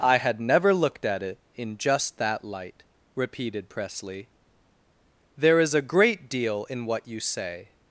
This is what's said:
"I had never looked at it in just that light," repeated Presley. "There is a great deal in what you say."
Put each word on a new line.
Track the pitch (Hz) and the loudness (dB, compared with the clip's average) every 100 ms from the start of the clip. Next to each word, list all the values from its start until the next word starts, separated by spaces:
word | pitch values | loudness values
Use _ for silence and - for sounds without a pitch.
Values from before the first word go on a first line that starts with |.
"I | 127 127 | 4 4
had | 131 110 | 2 -2
never | 117 160 196 | 2 4 4
looked | 185 147 - | 4 2 0
at | 110 98 | -4 -2
it | 95 - _ | -6 -10 _
in | - 113 107 | -10 -10 -4
just | 139 139 - _ | 0 0 -2 _
that | 107 110 | -2 -2
light," | 107 95 92 _ _ _ _ | -8 -10 -12 _ _ _ _
repeated | - 127 - 117 104 92 | -6 -6 -4 -6 -6 -8
Presley. | - 98 - 98 95 - _ _ _ _ _ _ _ _ _ _ - | -8 -8 -8 -10 -12 -14 _ _ _ _ _ _ _ _ _ _ 2
"There | 156 165 | 4 6
is | 160 | 4
a | 147 135 | 2 2
great | 170 226 208 127 | 4 4 2 -6
deal | 127 113 104 - | -2 -2 -2 -6
in | 127 113 | -8 -4
what | 110 120 | -4 -6
you | 110 | -6
say." | - - 92 87 104 _ _ | -4 -4 -6 -10 -16 _ _